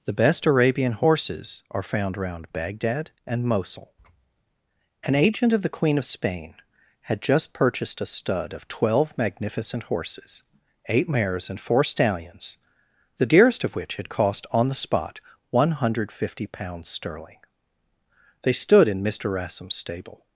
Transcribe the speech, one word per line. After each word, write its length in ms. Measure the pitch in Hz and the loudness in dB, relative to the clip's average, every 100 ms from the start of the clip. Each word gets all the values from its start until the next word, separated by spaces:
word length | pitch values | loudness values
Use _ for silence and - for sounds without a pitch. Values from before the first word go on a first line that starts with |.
The 80 | - | -6
best 340 | 104 117 - 160 | 2 4 4 2
Arabian 460 | 135 127 127 127 | 4 4 4 -2
horses 680 | 110 160 156 - 87 - - _ | 2 2 2 0 -6 -8 -10 _
are 140 | 104 | -8
found 340 | - 110 98 95 | -4 -2 -2 -4
round 340 | 92 85 80 | -6 -6 -8
Baghdad 600 | 82 85 107 113 131 160 _ - | -6 -6 -4 -4 -4 -8 _ -6
and 160 | 120 | -4
Mosul. 480 | 120 104 90 - - _ _ _ _ _ _ _ _ _ _ _ | 0 -2 -2 -12 -16 _ _ _ _ _ _ _ _ _ _ _
An 100 | - | -2
agent 400 | 139 196 214 240 | 2 2 2 0
of 80 | 220 | 2
the 80 | 185 | -2
Queen 300 | - 156 143 | -2 0 0
of 60 | |
Spain 500 | - - 107 90 78 - _ _ _ _ | -2 -2 -4 -4 -10 -18 _ _ _ _
had 200 | - 104 | -6 -4
just 320 | - 143 - | 0 0 0
purchased 480 | - 131 - 113 - | 0 0 0 -8 -6
a 60 | 101 | -4
stud 440 | - - 90 78 | -4 -2 -4 -4
of 160 | 78 - | -10 -12
twelve 480 | - 110 117 151 | -2 2 2 0
magnificent 680 | - 110 - 104 - 110 123 | -2 -4 -2 -6 -2 -4 -4
horses 580 | - 95 78 - - - _ _ _ _ - | -4 -4 -4 -6 -4 -6 _ _ _ _ 0
(eight 180 | 113 175 | 0 2
mares 440 | 131 95 90 - | 0 0 -2 -4
and 100 | 98 | -6
four 220 | - 117 | 2 2
stallions), 760 | 147 - 120 90 85 87 - - _ _ _ _ _ _ | 4 2 2 2 -8 -8 -8 -8 _ _ _ _ _ _
the 100 | 117 | 4
dearest 360 | 165 247 - | 6 6 4
of 120 | - | -4
which 220 | - 82 - | -4 -8 -10
had 120 | 95 | -8
cost 380 | - 101 104 - | 2 2 2 0
on 180 | 117 127 | 0 2
the 120 | 135 | 0
spot 400 | - 98 78 - _ _ _ | 0 -2 -2 -12 _ _ _
one 180 | 120 156 | 2 2
hundred 420 | 147 120 113 101 | 2 0 0 -4
fifty 360 | - 104 - 104 | -4 -6 -6 -12
pounds 420 | - 92 85 85 | -8 -10 -8 -8
sterling. 480 | - - 80 80 - _ _ _ _ _ _ _ _ _ _ | -8 -8 -10 -14 -20 _ _ _ _ _ _ _ _ _ _
They 120 | 131 | 0
stood 340 | 123 - 208 131 | 2 6 6 6
in 160 | 95 | 2
Mister 260 | 104 - 104 | -2 -2 -4
Rassam's 460 | 95 90 - 92 | -4 -6 -10 -6
stable. 500 | - - 87 92 90 _ | -6 -6 -10 -12 -20 _